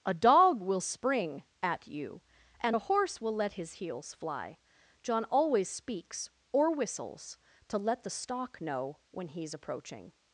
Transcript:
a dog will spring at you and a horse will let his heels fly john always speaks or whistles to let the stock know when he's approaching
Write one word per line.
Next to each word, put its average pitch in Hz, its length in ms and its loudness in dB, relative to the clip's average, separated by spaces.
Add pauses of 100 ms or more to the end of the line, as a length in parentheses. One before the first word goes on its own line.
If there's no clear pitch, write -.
a 190 80 0
dog 262 480 8
will 185 200 0
spring 180 600 -2 (180)
at 170 260 -2
you 143 340 -8 (400)
and 226 160 2
a 214 60 2
horse 392 400 0
will 220 140 -2
let 208 180 0
his 170 220 -8
heels 156 400 -8
fly 135 460 -8 (440)
john 226 220 0
always 262 440 2
speaks - 640 -10 (200)
or 311 240 4
whistles - 640 -6 (320)
to 220 80 -4
let 208 260 0
the 202 80 -8
stock 254 500 -8
know 139 380 -4 (120)
when 180 180 -10
he's 156 260 -8
approaching 131 580 -10 (200)